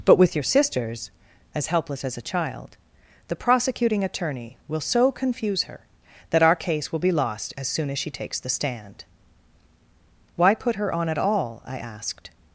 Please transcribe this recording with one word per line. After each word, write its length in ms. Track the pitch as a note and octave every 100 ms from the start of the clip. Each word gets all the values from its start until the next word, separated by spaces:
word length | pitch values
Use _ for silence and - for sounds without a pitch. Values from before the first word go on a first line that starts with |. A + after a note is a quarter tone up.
But 100 | - E3
with 180 | F3+
your 80 | D#3
sisters 680 | - C4+ C#4+ - A2+ A#2 - _ _ _ _
as 140 | D3+ C3+
helpless 360 | E3+ D3+ C#3
as 140 | C3 B2
a 40 |
child, 560 | - F3+ D3+ A#2+ B2 - _ _ _ _ -
the 80 |
prosecuting 680 | E3+ - B3 C4 - A#3 G#3
attorney 540 | F#3+ - E3 C3 A#2 - -
will 140 | D#3
so 300 | - A#3+ C4
confuse 520 | C4 C4 A#3+ G#3+ F#3+
her, 220 | - - _ _ _ - -
that 120 | E3
our 120 | D#3+
case 360 | E3+ - D#3 -
will 80 | D#3+
be 120 | F#3
lost 420 | E3 B2 G#2+ - -
as 120 | C3+
soon 220 | - C#3+
as 80 | C#3+
she 120 | D3+
takes 280 | - A#2 -
the 100 | -
stand." 560 | - C#3 A#2+ G#2 G#2 - _ _ _ _ _ _ _ _ _ _ _ _ -
"Why 180 | F3+
put 220 | A3+ B3 G3
her 160 | G#3
on 160 | E3+ E3
at 100 | D#3
all?" 440 | F#3+ G#3+ A#2+ A2+
I 140 | - C3+
asked. 540 | A#2+ G#2+ - - - _ _